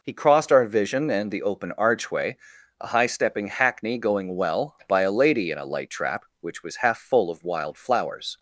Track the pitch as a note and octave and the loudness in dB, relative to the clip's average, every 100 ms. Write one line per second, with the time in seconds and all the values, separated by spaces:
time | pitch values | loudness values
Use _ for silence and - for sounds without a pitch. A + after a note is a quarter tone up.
0 | - - D3+ D3+ D3+ C3 A2+ G#2+ G2+ C3+ | -12 0 6 6 6 4 6 0 0 -2
1 | D3+ G2 G#2+ G2 G2+ G2 F2+ - A2+ A2+ | 0 -2 -2 -2 -4 -4 -8 0 2 2
2 | - D2+ E2+ B2+ - - _ _ - A#2 | -2 -4 -4 -6 -20 -20 _ _ -2 0
3 | A#2+ - A2+ A2+ G2 - C3 - A2 A#2+ | 0 0 -2 -2 -6 0 0 0 -6 -2
4 | A2 G2+ F#2 F2+ F2 F2 C#3+ _ - F#2+ | 0 0 -2 -2 -2 -2 -4 _ 0 2
5 | F#2+ G#2 D3 C3+ E2+ D2 C#2+ C#2+ C2+ - | 2 4 2 2 -2 -6 -6 -6 -8 -6
6 | C#2 F#2 _ _ E2+ - E2 - A#2+ A2+ | -6 -6 _ _ -12 -12 -14 -2 -2 -2
7 | - B2 F2 E2 F2 E2+ D2+ - - A#2+ | 0 0 0 -6 -6 -6 -6 -10 -2 -2
8 | E2 G1+ - - | -2 -8 -12 -12